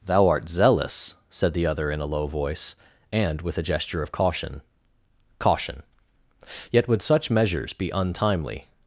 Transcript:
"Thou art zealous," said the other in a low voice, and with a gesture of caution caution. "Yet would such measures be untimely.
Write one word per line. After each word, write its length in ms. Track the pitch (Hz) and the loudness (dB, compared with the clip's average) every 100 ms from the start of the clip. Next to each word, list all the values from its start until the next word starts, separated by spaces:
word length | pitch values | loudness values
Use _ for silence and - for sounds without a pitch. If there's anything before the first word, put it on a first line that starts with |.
"Thou 240 | - 92 95 | 2 4 6
art 220 | 73 80 | 4 -2
zealous," 640 | 85 113 92 - - - - _ | 4 4 4 0 -4 -6 -10 _
said 240 | - 90 | -2 0
the 120 | 82 82 | 2 0
other 260 | 76 76 | 0 -2
in 80 | 76 | -2
a 60 | 73 | -2
low 200 | 76 76 | -2 -4
voice, 500 | 76 71 76 - - _ _ _ | -4 -4 -4 -8 -12 _ _ _
and 300 | 110 92 78 | -2 0 -2
with 160 | 85 85 | -4 -4
a 60 | |
gesture 380 | 82 78 - 85 | -2 -2 -2 -6
of 120 | 73 | -6
caution 500 | - 92 - 71 73 _ _ _ _ _ _ _ _ | 0 0 0 -8 -12 _ _ _ _ _ _ _ _
caution. 420 | 104 80 - - - _ _ _ _ _ - - - | 2 2 -2 -12 -18 _ _ _ _ _ -20 -18 0
"Yet 180 | 117 120 | 2 4
would 140 | 110 | 0
such 300 | - 151 - | 4 2 4
measures 420 | 110 110 82 55 | 2 2 0 -4
be 160 | - 95 | -6 -4
untimely. 760 | 95 92 85 107 92 65 55 - _ | -2 -2 0 0 0 -2 -8 -14 _